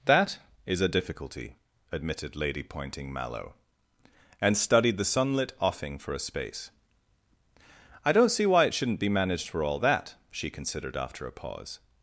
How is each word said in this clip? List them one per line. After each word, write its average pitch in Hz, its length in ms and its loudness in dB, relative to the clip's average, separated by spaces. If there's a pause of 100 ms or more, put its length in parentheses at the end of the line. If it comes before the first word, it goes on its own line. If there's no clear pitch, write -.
"That 170 340 4 (260)
is 90 160 0
a 95 60 4
difficulty," 67 680 -4 (340)
admitted 76 440 -6
Lady 71 280 -4
Poynting 69 500 -10
Mallow, 60 400 -8 (840)
and 104 180 4
studied 117 400 4
the 98 80 0
sunlit 135 560 0
offing 71 380 -2
for - 140 -8
a 67 60 -6
space. - 520 -8 (1300)
"I 147 80 2
don't 220 180 6
see - 160 2
why 180 200 6
it - 80 -2
shouldn't 120 260 -2
be 104 100 0
managed 92 400 0
for 82 160 -2
all 73 180 0
that," 123 340 0 (160)
she - 200 -8
considered - 460 -8
after 64 300 -8
a 62 60 -10
pause. - 480 -12 (220)